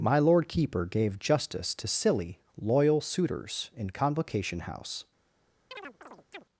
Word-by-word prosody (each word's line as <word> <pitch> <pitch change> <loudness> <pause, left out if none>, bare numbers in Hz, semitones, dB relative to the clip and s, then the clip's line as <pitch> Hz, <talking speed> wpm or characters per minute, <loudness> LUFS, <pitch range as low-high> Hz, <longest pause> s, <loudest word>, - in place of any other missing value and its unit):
My 145 - +4
Lord 165 +2 +6
Keeper 135 - -1
gave 105 0 -1
justice 150 +7 0
to - - -10
silly 85 +2 +1 0.2
loyal 145 +7 +4
suitors 175 +2 -3
in 100 -4 -6
Convocation 115 - -2
House. - - -9
135 Hz, 110 wpm, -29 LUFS, 100-150 Hz, 0.2 s, Lord